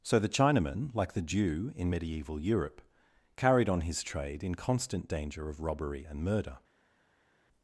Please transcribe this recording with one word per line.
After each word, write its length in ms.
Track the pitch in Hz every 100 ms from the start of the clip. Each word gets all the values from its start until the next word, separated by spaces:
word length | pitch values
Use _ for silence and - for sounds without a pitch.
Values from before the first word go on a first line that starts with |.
So 140 | - 117
the 120 | 101
Chinaman, 640 | - 139 139 73 69 143
like 180 | 110 90
the 80 | -
Jew 500 | 80 95 98 76 104
in 160 | - 87
medieval 500 | 87 82 78 76 78
Europe, 420 | 87 110 71 - _ _ _ _ _
carried 340 | - 131 127 104
on 120 | 90
his 200 | 80 80
trade 440 | - 78 71 76
in 100 | 95
constant 540 | 87 - 127 - 92 -
danger 400 | 80 76 80 78
of 100 | 73
robbery 480 | 80 76 76 69
and 180 | 71 73
murder. 360 | 87 107 73 69 _ _ _ _ _ _ _ _ _ _